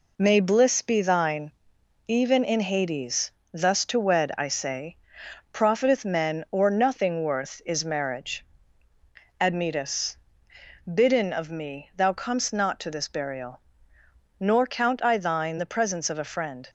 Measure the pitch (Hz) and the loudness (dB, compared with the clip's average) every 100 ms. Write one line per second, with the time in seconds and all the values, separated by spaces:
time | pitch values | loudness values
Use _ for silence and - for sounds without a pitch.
0 | _ - 196 208 185 214 247 - - 226 | _ 0 4 6 4 4 4 4 0 0
1 | 185 180 160 151 151 _ _ _ _ _ | 4 2 2 -2 -8 _ _ _ _ _
2 | - 233 247 262 247 226 190 190 180 147 | -2 0 4 2 2 0 0 0 0 -4
3 | 123 - - _ _ 165 180 196 - 240 | -4 -6 -6 _ _ 0 0 0 -2 0
4 | 196 170 147 - 143 - 139 131 156 - | 2 2 2 -4 -4 -4 -4 -6 -10 -16
5 | _ - - - _ - 214 220 262 262 | _ -20 -18 -20 _ 2 2 4 2 2
6 | 202 170 156 160 - 190 202 202 254 - | 0 0 0 -2 -4 2 2 4 2 2
7 | 190 165 160 131 139 - - 160 160 151 | -2 0 -2 -2 -4 -10 -6 -4 -2 -2
8 | 139 127 - - _ _ _ _ _ _ | -2 -6 -8 -12 _ _ _ _ _ _
9 | _ - _ _ 185 175 170 147 139 - | _ -20 _ _ 0 0 -2 -2 -4 -6
10 | - - _ _ _ - - - - 170 | -6 -8 _ _ _ -20 -20 -16 -4 2
11 | 247 247 190 160 156 160 151 143 147 - | 4 4 2 -4 -6 -8 -8 -10 -14 0
12 | 190 190 - 254 - 208 196 - 165 151 | 0 0 -4 -4 -2 0 -2 -2 -8 -8
13 | - 156 139 135 123 123 _ _ _ _ | -6 -6 -6 -8 -10 -14 _ _ _ _
14 | _ _ _ _ 190 233 254 - 240 254 | _ _ _ _ 2 2 2 0 0 2
15 | 240 226 175 160 160 160 175 - 220 175 | 0 2 0 0 -2 -4 -4 -2 -2 -2
16 | - 156 143 - 156 127 131 | -4 -6 -6 -6 -6 -10 -14